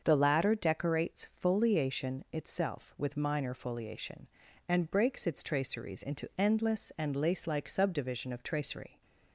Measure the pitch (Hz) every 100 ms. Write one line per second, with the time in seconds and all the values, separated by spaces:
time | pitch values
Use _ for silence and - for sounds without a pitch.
0 | - 147 143 151 202 220 170 156 170 160
1 | 165 - - - 180 196 233 190 135 -
2 | 131 131 - 120 - - 143 - - -
3 | 139 - 147 147 131 127 127 120 110 104
4 | - - 131 _ - - - 180 165 196
5 | 247 - - - - 143 135 - - 95
6 | - 143 - - 202 220 226 220 - -
7 | 151 139 156 180 - 151 - - 196 165
8 | 127 123 127 123 - 151 143 - - _
9 | _ _ _